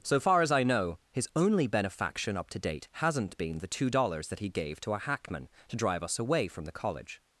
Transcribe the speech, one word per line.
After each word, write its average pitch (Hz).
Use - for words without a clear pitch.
So 143
far 180
as 156
I 135
know, 101
his -
only 180
benefaction 101
up 87
to 110
date 78
hasn't 143
been 82
the 92
two 131
dollars 110
that -
he 98
gave 78
to 107
a 101
hackman 82
to -
drive 98
us 87
away 120
from 82
the 80
college. -